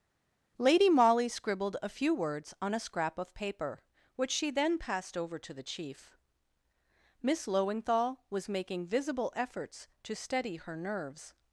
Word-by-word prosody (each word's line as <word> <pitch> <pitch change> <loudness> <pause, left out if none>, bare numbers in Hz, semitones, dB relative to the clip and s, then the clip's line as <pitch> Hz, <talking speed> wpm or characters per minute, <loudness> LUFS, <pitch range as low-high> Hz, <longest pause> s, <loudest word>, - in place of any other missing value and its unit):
Lady 325 +11 +8
Molly 240 -6 +8
scribbled 200 -3 -2
a 205 - -4
few 295 +9 +2
words 150 - -3
on 200 +2 -1
a 225 - 0
scrap 165 -5 -3
of 180 0 -7
paper, 200 -1 -6 0.3
which 260 0 -1
she 305 +2 +2
then 300 +5 +2
passed 190 - -4
over 170 -1 -4
to 160 - -13
the 135 -3 -12
chief. 140 +1 -9 1.0
Miss 290 +2 0
Löwenthal 225 +6 +2
was 195 -1 -4
making 185 -2 -4
visible 255 - -1
efforts 245 +2 -6 0.2
to 220 - -5
steady 235 -3 -3
her 165 0 -10
nerves. 160 -5 -7
205 Hz, 150 wpm, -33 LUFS, 180-255 Hz, 1.0 s, Lady